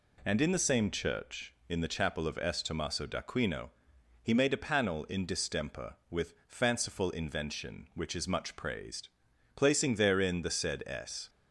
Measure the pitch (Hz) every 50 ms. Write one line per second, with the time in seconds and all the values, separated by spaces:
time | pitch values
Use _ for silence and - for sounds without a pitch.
0 | _ _ _ - - 101 104 107 147 170 190 170 - - 135 117 107 98 - -
1 | - 80 60 50 50 - - - - - _ _ _ - 87 85 82 80 - -
2 | 101 90 - - 80 78 - - - 87 85 - - - 80 78 76 69 - -
3 | 76 69 - 62 - - - 127 120 98 76 64 60 - _ _ _ - - -
4 | _ _ - - _ - 113 120 135 135 135 - - - 151 143 123 98 82 78
5 | - - 92 95 92 85 95 - - - - 82 76 73 - 69 64 - - _
6 | _ _ 90 85 80 - - _ _ _ - - 127 120 120 117 - 107 - -
7 | 98 90 - 82 80 73 69 78 76 73 - - - 64 52 50 - - _ 85
8 | 85 - - 90 - 90 92 80 - - - - - 76 62 53 50 55 - -
9 | - - _ _ _ _ _ _ _ _ _ - 135 143 151 - - 143 113 95
10 | 107 101 95 95 95 92 90 87 80 82 - - - 82 71 65 - - 65 60
11 | - - - - - - _ _ _ _